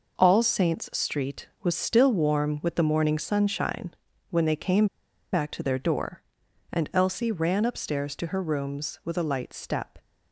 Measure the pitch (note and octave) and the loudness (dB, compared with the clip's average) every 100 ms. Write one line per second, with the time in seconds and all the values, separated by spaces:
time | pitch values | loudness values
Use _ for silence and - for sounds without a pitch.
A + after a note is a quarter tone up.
0 | _ - F#3 G3+ A#3 - F3 E3 - - | _ 2 4 6 2 2 2 0 -6 -8
1 | - D3 C3+ - - _ F3+ - - A3+ | -4 -4 -4 -8 -18 _ -4 -2 2 4
2 | C4+ G3+ D3+ D3 D3 D3+ E3+ - D#3 D#3 | 4 4 2 2 0 -2 -2 0 2 2
3 | D#3 D3+ - G#3 G3+ - - - E3+ _ | 2 0 0 0 0 0 -4 -4 -8 _
4 | _ _ _ E3+ D#3+ D#3 - F#3+ G#3+ _ | _ _ _ 0 0 0 2 2 2 _
5 | _ _ _ F3+ D3 - C#3 C3 E3 D3 | _ _ _ -2 -2 -4 -2 -2 0 -2
6 | - - _ _ _ _ _ F3 D#3 F#3 | -4 -10 _ _ _ _ _ -4 0 2
7 | F#3 - A#3 F3 E3 G3 A3+ - - C#3+ | 0 0 -4 0 0 2 0 -4 -4 -4
8 | C#3+ - E3 F#3+ E3 D3 C#3 C#3+ D3+ - | -4 -6 -4 -4 -2 -2 -2 -6 -8 -8
9 | - E3+ D#3+ C3+ - - - C3+ - - | -6 -2 -2 -2 -4 -12 -6 -4 -4 -14
10 | _ _ _ | _ _ _